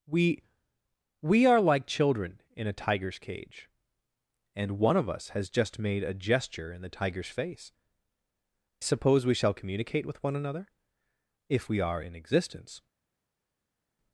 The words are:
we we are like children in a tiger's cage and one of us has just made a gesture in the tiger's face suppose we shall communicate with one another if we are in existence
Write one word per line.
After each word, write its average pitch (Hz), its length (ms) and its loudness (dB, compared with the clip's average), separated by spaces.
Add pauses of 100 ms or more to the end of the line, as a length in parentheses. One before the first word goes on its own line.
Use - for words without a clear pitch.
we 170 380 2 (760)
we 214 240 4
are 240 160 8
like 147 240 4
children 113 560 0 (140)
in 110 120 -4
a 101 60 -2
tiger's 95 460 -2
cage - 500 -14 (840)
and 101 240 -4
one 113 180 4
of 143 100 0
us - 220 -8
has 101 200 -4
just - 300 0
made 101 240 -2
a 87 100 -4
gesture 95 600 -2
in 87 80 -14
the 90 80 -12
tiger's 92 400 -4
face - 420 -8 (1080)
suppose 135 480 2
we 123 80 4
shall 101 180 2
communicate 110 540 -6
with - 160 -10
one 139 140 -2
another 143 320 -8 (800)
if 127 200 -2
we 104 120 0
are 85 200 0
in 85 140 -12
existence 92 680 -2 (1300)